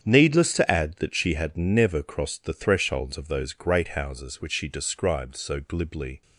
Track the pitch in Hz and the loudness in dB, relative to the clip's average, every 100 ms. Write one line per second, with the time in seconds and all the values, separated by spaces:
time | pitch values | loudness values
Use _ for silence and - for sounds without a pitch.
0 | 107 127 156 156 165 - - 85 78 - | 6 8 8 6 2 2 2 2 0 -2
1 | - - 90 78 78 85 87 110 110 80 | -4 -2 0 0 -2 -2 2 4 4 0
2 | - - 71 - - - - 92 - 67 | -6 -6 -6 -6 -8 -2 2 2 2 -4
3 | 65 69 71 71 67 - - 90 82 76 | -6 -10 -6 -4 -4 -6 0 0 0 -6
4 | 69 69 67 - 80 - 76 71 - - | -6 -10 -14 -12 -8 -6 -6 -6 -8 -2
5 | 95 73 65 - - 71 71 85 82 80 | 0 0 -6 -12 -6 -6 -4 -6 -4 -6
6 | 65 67 _ | -8 -10 _